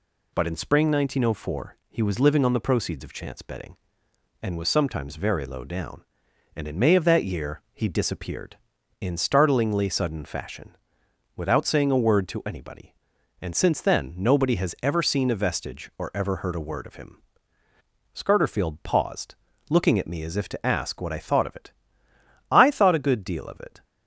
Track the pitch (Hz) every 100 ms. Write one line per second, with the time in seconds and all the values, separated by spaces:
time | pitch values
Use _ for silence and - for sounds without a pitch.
0 | _ _ _ - 85 82 - 147 156 147
1 | 139 135 117 107 - 71 - _ _ -
2 | 104 98 143 143 127 123 - 123 - 73
3 | 76 - 80 - - 64 - - _ _
4 | _ _ _ _ 104 85 80 151 143 80
5 | 69 78 101 87 67 65 64 90 65 -
6 | _ _ _ _ _ - 76 80 131 185
7 | 160 165 95 87 73 76 _ - 107 82
8 | 92 95 - 64 50 - _ _ _ _
9 | 95 85 - 139 147 127 110 104 98 -
10 | 85 78 76 76 - - - _ _ _
11 | _ _ _ - 85 123 - 151 143 131
12 | 113 104 92 110 104 78 - - - _
13 | _ _ _ _ 90 - 180 151 196 139
14 | 69 87 101 139 131 110 92 - 135 165
15 | - 139 127 107 95 - - - - -
16 | 87 101 98 92 92 82 76 73 - -
17 | - - _ _ _ _ _ _ _ _
18 | _ - - 202 143 - 82 76 - 101
19 | - - - - _ _ _ 170 - 107
20 | - 85 80 92 - - 123 90 - -
21 | 87 78 - 139 85 - - _ _ _
22 | _ _ _ _ _ 147 269 - 196 165
23 | 139 120 95 80 - - - - _ _